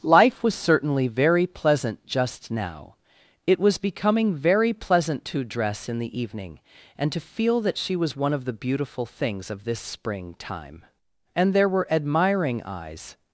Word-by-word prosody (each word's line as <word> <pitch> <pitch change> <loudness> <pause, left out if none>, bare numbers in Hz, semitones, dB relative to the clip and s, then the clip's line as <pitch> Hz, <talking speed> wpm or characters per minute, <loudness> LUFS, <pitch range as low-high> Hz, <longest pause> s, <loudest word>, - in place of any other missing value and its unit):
Life 225 +10 +7
was 230 -4 +2
certainly 145 -7 +2
very 160 +9 +4
pleasant 150 - 0
just 125 -2 -3
now; 100 -10 -7 0.5
it 180 0 +4
was 200 -2 +4
becoming 210 +2 +1
very 190 +10 +3
pleasant 175 - 0
to 140 -3 -3
dress 110 -1 -4
in 120 0 -4
the 115 +1 -7
evening, 100 -9 -8 0.4
and 145 +2 -1
to 170 - -3
feel 225 +9 0
that 195 -6 -1
she 185 -1 -1
was 165 -6 -2
one 140 +1 0
of 140 -3 -3
the 125 - -3
beautiful 130 +2 -4
things 105 -5 -5
of 100 0 -9
this 115 -1 -4
spring 95 -6 -8
time. 80 -4 -12 0.5
And 185 +3 +3
there 200 0 +5
were 190 -1 0
admiring 160 - +1
eyes 85 -5 -12
145 Hz, 165 wpm, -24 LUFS, 115-180 Hz, 0.5 s, Life